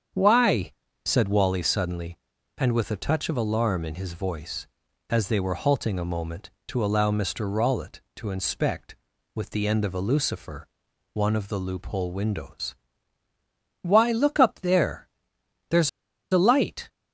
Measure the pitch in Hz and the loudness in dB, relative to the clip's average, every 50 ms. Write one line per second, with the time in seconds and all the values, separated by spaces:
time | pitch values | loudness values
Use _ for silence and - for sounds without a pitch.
0 | _ _ _ 180 190 202 226 247 247 214 147 104 90 - _ _ _ _ _ _ | _ _ _ 2 4 4 4 6 4 2 2 0 -2 -6 _ _ _ _ _ _
1 | _ - - 127 110 98 101 104 98 92 95 92 82 - - - 90 85 87 87 | _ 0 2 2 2 4 4 4 4 4 2 0 -2 -2 -2 -2 -2 -2 -4 -4
2 | 85 85 87 _ _ _ _ _ _ _ _ - 131 123 117 117 107 - 107 - | -6 -8 -10 _ _ _ _ _ _ _ _ -2 0 2 2 0 0 -2 -4 -4
3 | - - 151 151 - - 151 127 113 107 107 110 117 110 95 87 82 78 76 85 | -2 -2 -2 -2 -2 -4 -2 -2 0 0 0 2 2 2 0 0 -2 -4 -6 -6
4 | 95 87 85 85 98 95 85 78 78 - - - - _ _ _ _ _ _ _ | -6 -8 -6 -4 -4 -4 -4 -6 -8 -10 -10 -12 -12 _ _ _ _ _ _ _
5 | _ _ 117 117 101 - 113 101 92 92 90 - - 143 143 - - 113 98 92 | _ _ -2 -2 0 0 -2 0 0 -2 -4 -2 0 0 0 0 0 -4 -2 -2
6 | 85 87 87 85 82 85 82 101 - - _ _ _ - - 123 107 101 104 107 | -2 -2 -2 -4 -4 -4 -8 -10 -12 -18 _ _ _ -6 -4 -2 0 2 2 2
7 | 107 107 107 104 98 - - - 110 98 98 107 113 131 131 92 71 - - - | 2 2 2 0 0 -2 -4 -4 -4 -2 0 0 2 2 0 -2 -4 -8 -14 -20
8 | _ _ _ - - 104 95 95 - - - - 151 131 87 82 _ - - _ | _ _ _ -10 -6 -6 -4 -4 -4 -6 -4 -2 -2 -2 -2 -4 _ -20 -20 _
9 | _ _ _ _ _ _ _ 110 104 - - 107 101 104 107 110 104 95 90 92 | _ _ _ _ _ _ _ -8 -8 -4 -2 -2 0 2 2 0 0 0 -2 -2
10 | 95 107 135 151 - - - - - - 76 71 - _ _ _ _ _ _ _ | 0 0 0 0 0 -2 -6 -8 -8 -12 -12 -12 -14 _ _ _ _ _ _ _
11 | _ _ _ 107 104 104 107 110 101 101 107 98 95 95 92 90 - - - 98 | _ _ _ 0 0 2 2 0 -2 -2 -4 -4 -2 -4 -4 -6 -6 -4 -4 -2
12 | 90 90 90 98 104 110 104 82 71 - - - - - - _ _ _ _ _ | -2 -2 -2 -2 -2 -2 -2 -4 -6 -10 -12 -10 -10 -10 -10 _ _ _ _ _
13 | _ _ _ _ _ _ _ _ _ _ _ _ _ _ _ _ - 170 196 214 | _ _ _ _ _ _ _ _ _ _ _ _ _ _ _ _ 0 4 4 6
14 | 233 240 226 226 269 294 - - 262 - _ - - 180 185 185 127 80 71 - | 6 4 2 2 0 0 4 4 4 4 _ -4 0 2 2 2 2 0 -2 -10
15 | - _ _ _ _ _ _ _ _ _ _ _ _ _ - 170 160 - _ _ | -18 _ _ _ _ _ _ _ _ _ _ _ _ _ 2 2 2 2 _ _
16 | _ _ _ _ _ _ 190 175 180 220 262 285 226 - - - - - _ _ | _ _ _ _ _ _ 2 4 6 6 4 4 2 0 -4 -14 -16 -16 _ _
17 | _ _ | _ _